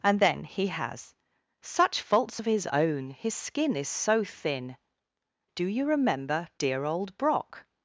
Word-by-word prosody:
And 200 +1 +4
then - - +4
he 195 0 -2
has - - -6 0.5
such 355 0 +3
faults 225 +2 +2
of 225 - -6
his 215 -4 +1
own! 145 -2 +1
His 225 +11 -4
skin 295 -4 -1
is 140 -1 -3
so 215 0 +2
thin. 130 -8 -5 0.8
Do 175 - -1
you 240 +9 -1
remember 170 - +1
dear 135 -2 0
old 180 +6 -3
Brock? 300 +3 -1
195 Hz, 155 wpm, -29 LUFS, 145-225 Hz, 0.8 s, And